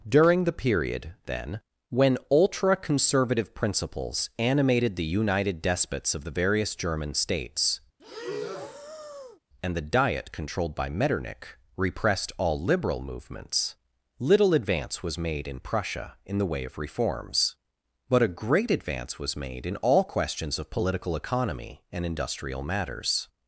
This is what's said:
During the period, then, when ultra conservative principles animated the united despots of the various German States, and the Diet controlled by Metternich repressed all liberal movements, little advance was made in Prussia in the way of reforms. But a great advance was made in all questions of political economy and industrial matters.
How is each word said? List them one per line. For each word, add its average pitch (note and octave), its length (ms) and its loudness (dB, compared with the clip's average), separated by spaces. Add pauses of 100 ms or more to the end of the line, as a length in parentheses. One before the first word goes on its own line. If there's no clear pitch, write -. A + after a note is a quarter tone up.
During E3+ 380 6
the E3+ 80 2
period, D#2+ 600 0 (140)
then, B1+ 340 -6 (280)
when B2+ 280 4 (140)
ultra F#3+ 460 4
conservative B2+ 760 2
principles - 840 -2
animated A#2+ 560 4
the F2 100 0
united F#2+ 560 2
despots - 540 0
of D2+ 80 -6
the D#2 80 -6
various G2 460 0
German D#2 380 -2
States, - 640 -2 (1800)
and F2+ 140 -2
the E2+ 60 -2
Diet E2+ 500 0
controlled E2 420 -4
by C#2 160 -2
Metternich D#2+ 680 -2 (180)
repressed F#2+ 600 0
all D#2+ 240 0
liberal F#2+ 400 0
movements, - 760 -6 (440)
little F#3+ 340 6
advance G2 500 0
was E2+ 140 -4
made D#2 320 -2
in C2 100 -8
Prussia - 560 -6 (100)
in G2+ 120 -4
the G2+ 80 2
way D2 180 -2
of B1+ 140 -10
reforms. D2+ 800 -2 (500)
But B2 160 6
a G#2+ 60 4
great C3+ 420 0
advance C2 480 -4
was C#2+ 160 -6
made C2 300 -8
in F#2 120 -2
all D#3 280 4
questions D#2+ 540 -4
of D#2 120 -8
political F2+ 460 -2
economy D#2 720 -4
and F2 140 -4
industrial C#2 580 -4
matters. D#2 680 -4 (180)